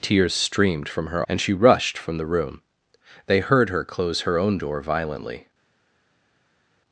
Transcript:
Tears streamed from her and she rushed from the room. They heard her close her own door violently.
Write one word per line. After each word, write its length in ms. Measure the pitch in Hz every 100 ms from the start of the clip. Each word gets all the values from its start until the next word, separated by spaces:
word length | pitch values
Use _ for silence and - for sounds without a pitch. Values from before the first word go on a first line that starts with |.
Tears 320 | - 101 87
streamed 560 | - - - 101 78 71
from 200 | - 80
her 200 | 85 -
and 140 | 90
she 120 | -
rushed 440 | 92 123 104 - -
from 200 | - 82
the 100 | 78
room. 340 | 85 71 71 _ _ _ _ _ - -
They 140 | 98
heard 280 | 92 135 107
her 140 | 87
close 380 | - - 87 80
her 180 | - 85
own 180 | 101 92
door 240 | 73 73
violently. 680 | 69 78 80 69 55 62 - _ _ _ _ _ _ _ _ _ _ _ _ _ _